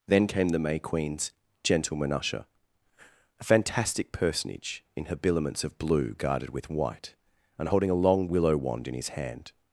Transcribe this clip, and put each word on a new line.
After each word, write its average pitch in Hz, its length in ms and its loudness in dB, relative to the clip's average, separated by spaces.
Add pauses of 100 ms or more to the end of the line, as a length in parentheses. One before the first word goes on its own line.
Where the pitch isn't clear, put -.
Then 101 200 6
came 95 220 2
the 82 100 2
May 78 200 0
Queen's 76 520 -4 (320)
gentleman 76 480 2
usher, 67 340 -4 (920)
a - 40 -12
fantastic - 680 2
personage - 720 -4 (120)
in 78 100 -6
habiliments 82 580 -2
of 78 140 -8
blue 73 360 0
guarded 64 360 -2
with 65 200 -8
white, 76 460 -4 (420)
and 82 120 -4
holding 98 240 4
a 90 40 4
long 92 320 4
willow 82 300 4
wand 62 300 -4
in 64 80 -8
his 62 140 -8
hand. 62 440 -10 (200)